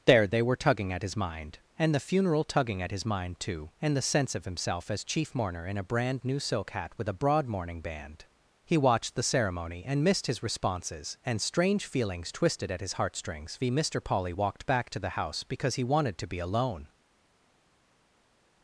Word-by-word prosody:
There 110 - +10
they 115 +4 +2
were 125 +2 +3
tugging 115 -10 +2
at 90 0 -4
his 95 -3 -3
mind, 85 -4 -5 0.2
and 160 -1 +4
the 140 - +4
funeral 180 -2 +3
tugging 115 -11 0
at 90 - -3
his 100 -3 -5
mind, 90 -5 -3
too, 75 -2 -5
and 150 -2 +2
the 135 - +2
sense 140 0 +3
of - - -6
himself 85 -1 -3
as 105 -3 -2
Chief 155 -3 -2
Mourner 90 -8 -3
in 100 +1 -4
a 100 - -3
brand 120 +5 -1
new 135 +2 0
silk - - -2
hat - - -6
with 115 - -5
a 105 - 0
broad 145 +7 +3
mourning 85 -6 -5
band. 75 -1 -10 0.4
He 170 - +4
watched 130 -5 +4
the 125 - -2
ceremony 90 - 0
and 140 +2 +1
missed 190 0 +4
his 120 -7 -2
responses, 95 -5 -3
and 120 -4 -1
strange 180 - +3
feelings 95 - -2
twisted 160 - +1
at 90 - -4
his 95 - -3
heartstrings. 75 +2 -4
V 130 -2 0
Mister 140 -1 +1
Polly 90 -5 -1
walked 100 +2 -2
back - - +2
to - - -5
the - - -5
house - - -2
because - - -2
he 130 - 0
wanted 135 - +2
to - - -5
be 90 - -6
alone. 90 - -2
110 Hz, 205 wpm, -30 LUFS, 90-135 Hz, 0.4 s, There